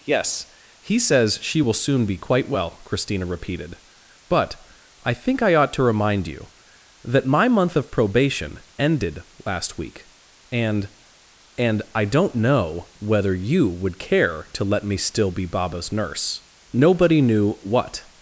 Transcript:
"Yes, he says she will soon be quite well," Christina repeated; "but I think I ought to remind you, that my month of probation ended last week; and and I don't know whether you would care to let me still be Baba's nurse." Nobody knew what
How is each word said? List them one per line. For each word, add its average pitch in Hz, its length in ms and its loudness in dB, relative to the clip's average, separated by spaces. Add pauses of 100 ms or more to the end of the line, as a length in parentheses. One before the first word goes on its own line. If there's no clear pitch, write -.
"Yes, - 480 -2 (280)
he - 180 -2
says 127 460 4
she - 180 0
will 117 140 2
soon 131 320 2
be 98 100 -2
quite 127 320 0
well," 85 380 -4
Christina 95 400 -4
repeated; 87 500 -8 (540)
"but 147 260 0 (480)
I 123 80 -2
think 254 300 -2
I 196 120 4
ought 147 200 2
to 139 80 0
remind 104 440 2
you, 73 220 -12 (540)
that 127 240 2
my 160 240 2
month 185 260 2
of 139 140 0
probation 113 680 0 (180)
ended 123 460 -2 (200)
last 90 320 -6
week; - 320 -12 (420)
and 107 380 -2 (680)
and 113 240 0 (120)
I 110 120 0
don't 147 280 0
know 107 540 0 (120)
whether 101 360 0
you 117 320 0
would 87 300 -4
care 90 560 -2
to - 100 -4
let 101 220 -2
me 101 100 0
still 98 360 -2
be 92 120 -4
Baba's 90 480 -6
nurse." 98 520 -6 (280)
Nobody 165 480 4
knew 107 340 4
what - 500 -4 (180)